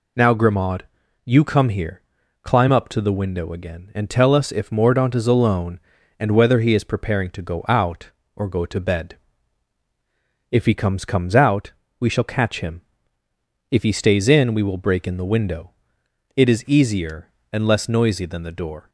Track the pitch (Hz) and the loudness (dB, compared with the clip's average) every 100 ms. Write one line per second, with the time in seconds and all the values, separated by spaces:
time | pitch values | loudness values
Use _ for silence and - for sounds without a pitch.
0 | _ - 120 113 113 101 92 92 - _ | _ 0 2 4 2 2 -4 -6 -10 _
1 | _ _ - 131 151 143 131 98 80 92 | _ _ 2 2 4 2 0 -2 -6 -10
2 | _ _ _ _ - 123 127 127 - 117 | _ _ _ _ 0 2 4 2 0 -4
3 | 101 98 95 90 85 87 85 85 98 104 | -2 -2 -4 -6 -8 -10 -12 -14 -12 -8
4 | 104 123 131 147 143 - - 110 117 131 | -4 2 4 2 0 -6 -4 0 2 2
5 | 131 120 113 123 117 92 87 85 _ _ | 0 -2 2 2 2 0 -4 -12 _ _
6 | _ _ 107 107 117 127 113 107 - 104 | _ _ 0 4 4 4 2 0 0 -6
7 | - 101 92 - 87 85 - 117 90 85 | -2 -2 -4 -8 -8 -6 0 0 0 -6
8 | - _ _ - 104 90 87 98 92 87 | -18 _ _ -10 -6 -4 -4 -6 -4 -4
9 | 85 - _ _ _ _ _ _ _ _ | -6 -20 _ _ _ _ _ _ _ _
10 | _ _ _ _ _ 120 117 107 101 95 | _ _ _ _ _ 0 0 0 -2 -4
11 | - 98 90 113 139 104 - _ _ _ | -4 -4 2 4 4 0 -6 _ _ _
12 | 117 - 117 - 117 - 82 85 _ _ | -2 -2 -4 -2 -2 -4 -10 -10 _ _
13 | _ _ _ _ _ _ _ 117 110 - | _ _ _ _ _ _ _ 0 0 0
14 | 110 101 101 151 123 107 101 92 98 92 | 2 2 4 4 4 0 -2 -2 -2 -2
15 | - 90 90 113 101 80 82 _ _ _ | -2 -6 -2 -2 -2 -6 -10 _ _ _
16 | _ _ _ - 123 110 - 143 127 101 | _ _ _ 2 4 2 2 2 2 0
17 | 82 80 - _ _ 107 110 110 - 113 | -6 -10 -18 _ _ -4 2 0 2 0
18 | 117 92 87 85 82 87 80 78 _ | 0 0 -6 -8 -10 -8 -10 -10 _